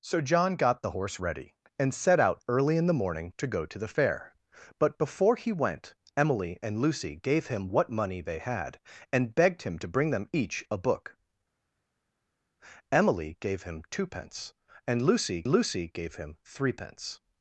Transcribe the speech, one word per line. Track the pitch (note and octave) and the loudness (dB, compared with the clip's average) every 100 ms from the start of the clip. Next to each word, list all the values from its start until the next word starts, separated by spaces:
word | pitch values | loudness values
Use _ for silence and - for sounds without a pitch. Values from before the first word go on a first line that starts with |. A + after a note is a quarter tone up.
So | - E3+ | 0 -2
John | C3+ E3+ F#3 | 4 4 4
got | F#3 B2+ B2 | 2 2 2
the | G2+ F#2 | -4 -4
horse | G2 - | -6 -2
ready, | F2 D#2 - _ _ - | -4 -4 -10 _ _ -2
and | C3+ | -2
set | - - F3 | 2 4 6
out | G#2 - - | 6 2 0
early | B2 C#3 | 2 4
in | E3 E3+ | 4 2
the | D#3 | 2
morning | F#2+ D#2+ E2+ - | 0 -2 -8 -6
to | |
go | C3+ G2 D#2 | -4 -2 -4
to | F#2+ | -6
the | G#2+ | -4
fair; | - B2+ - - _ _ - - - | 0 2 0 -8 _ _ -20 -20 0
but | D3+ - | 0 2
before | D3 - G3 | -4 4 4
he | A#3+ A#3 | 4 -2
went | F#3 A#2 D2+ - _ - - | 0 0 -2 -12 _ -6 2
Emily | D3+ A#2 F2 - | 2 2 -2 -6
and | A2 G#2 | -6 0
Lucy | D3 D3+ D#2 D2+ | 0 0 -8 -6
gave | B2+ D#3 - | 0 0 0
him | A2 F#2+ | -6 0
what | A#2 F3 | 0 0
money | A2 G2+ F#2 | -2 -2 -4
they | F2 D#2+ | -6 -6
had, | - A2+ C#2 - - - - | -6 -6 -6 -10 -20 -20 -2
and | B2+ A#2+ | 0 2
begged | A#2 F3+ F3 | 4 4 2
him | - E2 | -8 -6
to | F2 | -4
bring | G#2 D#3 | 0 0
them | A2 G2+ | -2 -2
each | E3 G#2 - - | -2 -2 -6 -6
a | G#2 | -2
book. | C3 A2+ - _ _ _ _ _ _ _ _ _ _ _ _ _ _ _ - - _ | 0 0 -4 _ _ _ _ _ _ _ _ _ _ _ _ _ _ _ -20 -20 _
Emily | D3 G#3 G2 D#2 D#2+ | 4 4 2 -4 -6
gave | G2+ F#2+ | -6 -4
him | F2 D#2+ - | -6 -12 -8
twopence, | - F#2 F2+ - - - _ _ - - | -6 -6 -8 -12 -14 -16 _ _ -12 -4
and | A#2+ | 0
Lucy | C#3 A3+ - F2 A#2+ | 2 2 0 -4 2
Lucy | F#3 - F#2+ E2 | 2 2 -4 -6
gave | - E2+ | -8 -8
him | - D2+ D#2+ | -8 -12 -14
threepence. | _ - C3+ - F#2 - - - _ _ | _ -4 -4 -4 -12 -12 -16 -16 _ _